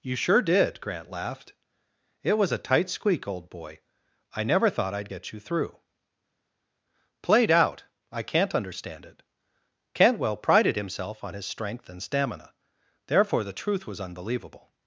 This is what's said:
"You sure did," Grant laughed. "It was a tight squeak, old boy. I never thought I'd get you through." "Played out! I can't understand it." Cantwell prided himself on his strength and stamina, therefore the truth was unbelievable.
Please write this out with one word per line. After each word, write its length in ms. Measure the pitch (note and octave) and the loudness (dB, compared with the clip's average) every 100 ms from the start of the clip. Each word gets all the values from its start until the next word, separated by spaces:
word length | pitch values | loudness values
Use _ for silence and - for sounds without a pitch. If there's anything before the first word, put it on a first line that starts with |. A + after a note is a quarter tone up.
"You 140 | C3 | -4
sure 260 | B2+ - G#3+ | -2 2 2
did," 400 | F#3 F#3 A2+ - | 4 2 2 -2
Grant 300 | - E2+ D#2+ | -8 -8 -8
laughed. 420 | F2+ G2 C3 - _ _ _ _ _ _ _ | -6 -6 -8 -16 _ _ _ _ _ _ _
"It 100 | - | 0
was 180 | G#3+ F3+ | 2 2
a 60 | A#2 | 0
tight 320 | - C3+ F#3 | 4 2 2
squeak, 380 | - G#3 F#3 - | -2 0 0 -2
old 240 | F#2 E2+ | -8 -8
boy. 300 | E2+ D#2 D#2+ _ _ _ _ _ | -12 -12 -14 _ _ _ _ _
I 100 | - | -4
never 280 | A2 F3 G#3+ | 0 2 2
thought 240 | - F#2+ | 2 -2
I'd 160 | G2+ G#2 | -2 -6
get 240 | F#2 - | -10 -10
you 80 | G#2+ | -14
through." 400 | - E3+ C#3 - _ _ _ _ _ _ _ _ _ _ _ _ _ _ | -4 -2 -2 -8 _ _ _ _ _ _ _ _ _ _ _ _ _ _
"Played 260 | - A3 G#3+ | 2 4 6
out! 360 | E3 A2+ C#2+ - _ _ | 4 4 0 -20 _ _
I 100 | A#2+ | -8
can't 340 | G#2+ D#3+ F#3 | -2 0 2
understand 480 | C#3 F#2+ - - D#2 | -2 -4 -8 -10 -12
it." 200 | D2 - _ _ _ _ _ _ _ | -16 -20 _ _ _ _ _ _ _
Cantwell 420 | - G#3 A3 A#2+ G#2 | 4 4 6 -2 0
prided 380 | - F#3 G3+ | 4 4 4
himself 480 | G#2+ G2+ - F#2+ G#2+ | 0 -4 -6 -6 -6
on 100 | G2 | -10
his 140 | F#2+ F#2+ | -8 -10
strength 420 | - G#2 A#2+ - | -6 -6 -6 -10
and 140 | F#2 | -14
stamina, 500 | - C#3 C3+ E2 - _ _ _ _ _ - | -4 -2 -2 -4 -12 _ _ _ _ _ 2
therefore 360 | D#3 G#3 B2+ | 2 4 0
the 100 | G2 | -2
truth 340 | - - G3 - | -6 -4 -4 -4
was 120 | F2+ | -8
unbelievable. 720 | F#2 F2 F#2+ A#2+ F2 - _ _ | -8 -6 -4 -4 -6 -18 _ _